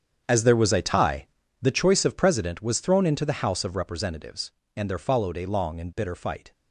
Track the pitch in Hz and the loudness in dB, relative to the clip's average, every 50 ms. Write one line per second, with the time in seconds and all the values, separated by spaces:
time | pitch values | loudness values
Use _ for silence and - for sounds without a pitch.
0 | _ _ _ _ _ - 123 117 107 123 120 113 113 95 107 92 85 - - - | _ _ _ _ _ 2 2 4 6 6 6 6 6 4 4 0 0 2 2 2
1 | 139 78 69 71 - _ _ _ _ _ _ _ - 131 - - - 185 196 185 | 2 2 0 -4 -10 _ _ _ _ _ _ _ -2 0 0 2 2 4 2 4
2 | - 147 - - - 190 165 113 85 87 85 - 107 117 113 - - - 185 196 | 2 -2 0 2 2 2 2 2 -4 -4 -6 -6 -4 -4 -4 -4 0 2 2 4
3 | 190 165 147 - 151 147 135 - - 107 101 - - 95 87 92 87 - 90 80 | 4 2 0 0 -2 -4 -4 -2 -2 -2 -2 -2 -4 -4 -4 -4 -6 -6 -6 -6
4 | 104 92 82 76 - 58 - - - - _ _ _ _ _ 107 104 95 95 87 | -6 -6 -6 -8 -12 -14 -10 -12 -12 -12 _ _ _ _ _ -8 -6 -4 -4 -4
5 | - - 131 123 104 90 85 87 90 92 104 101 90 78 80 85 82 90 85 - | -2 0 0 0 0 -2 -4 -6 -6 -4 -2 -2 -2 -4 -6 -8 -10 -8 -6 -6
6 | 104 90 87 - - 95 76 - _ - _ _ _ _ | -6 -6 -6 -6 -8 -8 -8 -8 _ -20 _ _ _ _